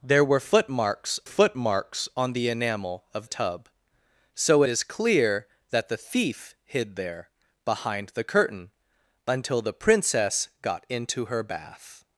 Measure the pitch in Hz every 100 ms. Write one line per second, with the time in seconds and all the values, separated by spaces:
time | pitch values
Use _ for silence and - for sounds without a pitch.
0 | 131 143 139 139 - 214 - 127 104 101
1 | - - - - 202 131 120 98 - -
2 | - - 127 123 120 117 120 107 92 90
3 | _ 92 113 - 101 87 _ _ _ _
4 | _ _ _ - - 151 135 117 - -
5 | 233 185 113 101 - _ _ 120 - 113
6 | - 247 185 110 - _ _ 135 107 98
7 | 92 85 - _ _ _ - 110 113 104
8 | 101 - 113 202 190 98 90 _ _ _
9 | _ _ - 131 123 123 110 - - 220
10 | - 123 101 - - _ 107 87 _ 123
11 | 120 - 107 117 104 85 76 - - -
12 | _